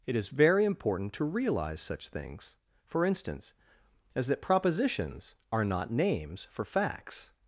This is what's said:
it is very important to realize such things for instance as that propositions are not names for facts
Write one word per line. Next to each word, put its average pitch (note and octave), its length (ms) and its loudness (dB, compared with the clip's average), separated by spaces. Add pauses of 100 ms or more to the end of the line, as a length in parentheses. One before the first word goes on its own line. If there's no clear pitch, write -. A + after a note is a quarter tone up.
it B2+ 100 -2
is G#2+ 140 0
very E3 380 6
important G2+ 480 0
to D3 120 0
realize C#3+ 560 0
such - 280 -6
things C#2+ 480 -10 (280)
for E3+ 200 0
instance F3+ 480 -4 (640)
as B2 120 0
that C#3 140 0
propositions F#3 960 0 (160)
are A2 140 2
not F#2 260 0
names A2+ 580 -2
for - 160 -6
facts - 680 -4 (160)